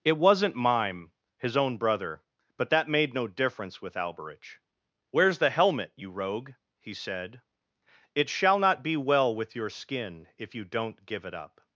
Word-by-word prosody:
It 160 0 +4
wasn't 195 +4 +5
Mime, 110 -9 0 0.3
his 125 -2 -4
own 135 -4 +2
brother, 110 -2 -1 0.3
but - - -3
that 155 0 +4
made 150 -2 +3
no 125 -3 -2
difference 110 -3 -4
with - - -11
Alberich. 85 -1 -8 0.5
"Where's 190 -2 +5
the - - +4
helmet, 180 +4 +2
you 95 - -13
rogue?" 100 +8 -6 0.3
he 105 - -12
said. 100 +6 -8 0.7
"It 145 0 +3
shall 190 +1 +4
not 190 -2 +4
be 160 0 -1
well 135 -4 +3
with 110 +1 -7
your 110 -3 -4
skin 100 -13 -8
if 110 - -12
you 110 -3 -8
don't 110 +1 -6
give - - -7
it - - -10
up." - - -14
120 Hz, 175 wpm, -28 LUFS, 105-150 Hz, 0.7 s, wasn't